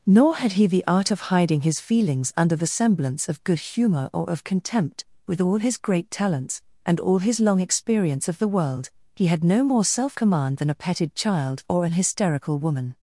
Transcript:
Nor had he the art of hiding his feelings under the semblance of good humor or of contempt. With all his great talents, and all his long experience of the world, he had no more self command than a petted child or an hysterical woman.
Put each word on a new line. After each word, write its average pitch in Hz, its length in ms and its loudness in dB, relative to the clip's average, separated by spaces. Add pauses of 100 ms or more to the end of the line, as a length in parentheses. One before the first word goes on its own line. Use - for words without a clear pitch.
Nor 269 320 6
had 247 160 -2
he 208 120 4
the 180 220 2
art 190 240 2
of - 180 -4
hiding 165 320 2
his 156 180 0
feelings 156 560 0
under 170 200 2
the 165 100 -2
semblance 160 640 0
of 147 140 -8
good 170 160 0
humor 185 520 -2
or 170 200 -4
of 165 120 -6
contempt. 190 640 -4 (220)
With 175 120 -4
all 185 200 0
his 233 180 -2
great 175 320 -2
talents, 156 520 -4 (220)
and 170 160 0
all 185 200 2
his 220 200 0
long 202 220 4
experience 180 640 -2
of 175 120 -6
the 220 80 -2
world, 143 420 -2 (260)
he 185 120 0
had 165 160 0
no 190 200 4
more 254 220 2
self 262 320 -2
command 147 420 0
than 147 120 0
a 147 40 -2
petted 170 400 -4
child 139 540 -2
or 175 160 -2
an 170 80 -2
hysterical 165 680 -2
woman. 135 380 -4 (180)